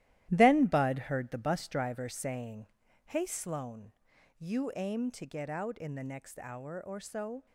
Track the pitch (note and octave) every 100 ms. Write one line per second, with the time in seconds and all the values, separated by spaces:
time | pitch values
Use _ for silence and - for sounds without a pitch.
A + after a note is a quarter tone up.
0 | _ _ - F3 A#3+ D4+ B3 D3+ C3+ C3
1 | - C3+ B2 B2 C#3+ E3+ - C#3+ B2 B2
2 | B2 - C#3 B2+ A#2 A2 A2 _ _ _
3 | _ D#4 F4+ - F3+ D3+ B2+ A2 G#2 _
4 | _ _ _ _ E3 A#3 C4+ - G3 A3+
5 | B3 - C#3+ D#3 D3 D#3 G#3+ A#3 D#3+ C#3
6 | C3 C3+ - - B2 B2 C3+ F3 - G3
7 | - A3 G#3+ B3 _